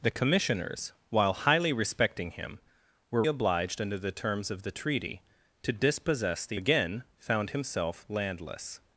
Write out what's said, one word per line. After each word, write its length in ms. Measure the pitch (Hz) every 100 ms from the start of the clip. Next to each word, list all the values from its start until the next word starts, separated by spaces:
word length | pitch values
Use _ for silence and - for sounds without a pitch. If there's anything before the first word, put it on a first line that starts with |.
The 80 | 117
commissioners, 800 | - 127 190 - 104 87 - - _ _
while 240 | 110 98
highly 380 | 95 139 160 170
respecting 600 | 120 113 - 113 - 85
him, 280 | - - - _ _ _ _ _
were 120 | 117 113
obliged 540 | 147 104 87 90 -
under 180 | 104 101
the 140 | 95
terms 380 | - 113 104 101
of 120 | 95
the 80 | 98
treaty 520 | - 151 139 - - _ _ _ _
to 100 | -
dispossess 760 | 110 135 - - 139 98 85 -
the 140 |
again 500 | 101 95 151 87 107 - _
found 320 | - 110 104
himself 560 | 143 135 101 82 - -
landless. 720 | 104 101 85 80 - - - _